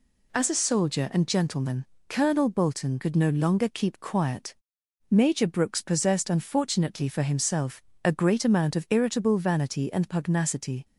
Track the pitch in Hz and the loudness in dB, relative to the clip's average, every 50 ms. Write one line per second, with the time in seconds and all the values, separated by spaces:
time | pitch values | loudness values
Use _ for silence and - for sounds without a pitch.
0 | _ _ _ _ _ _ - 247 254 - 320 - - - 240 214 175 151 - 147 | _ _ _ _ _ _ -4 -2 -2 0 -2 -2 0 0 2 2 2 2 0 -2
1 | 135 - - 180 170 - - 190 170 151 - 139 131 131 127 127 131 _ - - | -2 0 2 0 2 2 2 0 0 0 -2 -4 -2 -2 -4 -4 -6 _ -18 -20
2 | _ _ - 247 285 302 302 294 285 247 190 202 180 156 139 - - 135 131 131 | _ _ -2 0 2 2 2 2 2 2 2 2 0 0 0 -2 -4 -2 -2 -2
3 | - 170 151 165 160 156 147 147 160 165 185 196 233 214 _ - - 185 - _ | -2 0 2 2 2 4 2 2 2 2 2 2 0 -2 _ -2 -2 -2 -2 _
4 | - - - 196 160 135 127 - _ - - _ _ _ _ _ _ _ _ _ | -12 -4 -2 0 0 0 -2 -6 _ -16 -18 _ _ _ _ _ _ _ _ _
5 | _ _ 196 202 247 294 330 - 233 175 - 175 160 - - - - - 175 165 | _ _ 4 4 4 4 2 0 -2 -2 0 0 -2 0 -2 -10 -4 -2 -2 0
6 | - 190 190 185 - - 175 165 - - - 277 285 - - 190 160 - - - | 2 2 0 0 0 -2 -2 -2 -2 -2 -2 -2 -2 0 0 0 0 -2 -2 -4
7 | 147 135 - 160 143 143 147 139 - - 180 160 139 131 - - _ - - - | -6 -4 -2 -2 -2 -2 -2 -2 -2 -2 -2 -2 -2 -4 -6 -12 _ -20 -20 -2
8 | - 180 160 - 170 175 208 233 - 240 208 180 160 151 - 165 160 _ 220 226 | 0 0 0 2 2 2 2 2 2 2 2 4 2 0 -2 -2 -2 _ 0 0
9 | 247 240 - 247 190 220 214 196 175 185 175 160 143 135 - 143 139 - - 185 | 0 0 -2 -2 0 0 0 2 0 0 0 0 -2 -2 -2 -4 -4 -2 -2 -2
10 | 175 _ - 170 147 - 170 170 165 151 - 139 - - 127 127 135 _ _ | -4 _ -4 -4 -2 0 0 0 0 -2 -4 -6 -6 -8 -8 -8 -10 _ _